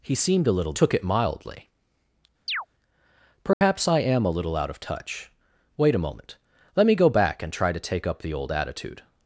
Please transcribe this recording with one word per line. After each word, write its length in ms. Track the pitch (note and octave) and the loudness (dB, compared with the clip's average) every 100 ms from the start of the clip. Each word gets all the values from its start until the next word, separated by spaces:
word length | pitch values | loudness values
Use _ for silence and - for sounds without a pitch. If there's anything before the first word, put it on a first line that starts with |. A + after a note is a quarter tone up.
He 140 | - | -4
seemed 320 | C3+ - F#3 D3 | -2 0 2 2
a 40 | |
little 220 | F#2 D#2+ | 0 -2
took 180 | D2 D3+ | 2 2
it 100 | - | 2
mildly. 640 | F2+ G#2+ G#2+ - - - _ _ _ _ _ _ _ _ - - - _ _ _ _ _ _ _ | 0 0 0 -4 -12 -18 _ _ _ _ _ _ _ _ -10 -10 -10 _ _ _ _ _ _ _
"Perhaps 440 | - G3 G3 F#3+ - | -4 2 2 2 0
I 120 | D#3+ | 2
am 260 | B2+ B2+ G2 | 2 2 2
a 40 | |
little 280 | E2 E2+ D#2+ | 0 -2 -2
out 120 | C#2+ | -4
of 100 | C#2 | -8
touch. 520 | - - - - - _ _ _ _ - | -10 -10 -10 -14 -16 _ _ _ _ 0
Wait 180 | D3+ A#2 | 2 2
a 100 | D#2 | -2
moment, 300 | A1+ - - _ _ _ - | -6 -18 -20 _ _ _ 2
let 100 | A3 | 4
me 100 | F#3+ | 6
go 140 | F3 | 6
back 320 | A2 F2+ - | 6 2 0
and 100 | D#2+ | -8
try 200 | - F2+ | -2 0
to 80 | E2+ | 0
take 260 | - F#2 F2 | -4 -4 -2
up 160 | D#2+ | -4
the 120 | D#2+ | -6
old 180 | D2 C2+ | -6 -2
attitude." 520 | D2+ D2 - - - _ _ | -2 -4 -6 -12 -14 _ _